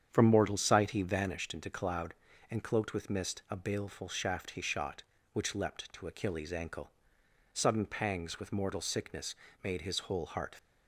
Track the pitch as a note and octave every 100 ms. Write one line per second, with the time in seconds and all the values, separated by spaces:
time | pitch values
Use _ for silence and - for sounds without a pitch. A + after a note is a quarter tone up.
0 | _ - A2+ A2 G#2 G#2 - G#2+ G#2 G#2+
1 | F2+ F#2+ G2 E2+ - D#2+ - - F#2+ E2+
2 | E2 - - - - A2+ - A2+ G#2 G#2+
3 | - G2 F2+ - - G2+ G2+ G2+ G2+ -
4 | F#2+ - F#2+ F2+ - - - - C#2+ -
5 | - _ _ A2+ - G2+ F2+ - - -
6 | F2 - G#2+ D#2+ D#2 E2+ E2 - D2 _
7 | _ _ _ _ _ - C3 A2 G2+ -
8 | G#2+ F#2 E2+ - G2 G2+ G2 F2+ - A2
9 | - D2+ - - - - G2+ F2+ F2 F2
10 | - F#2 D2+ - D2+ - _ _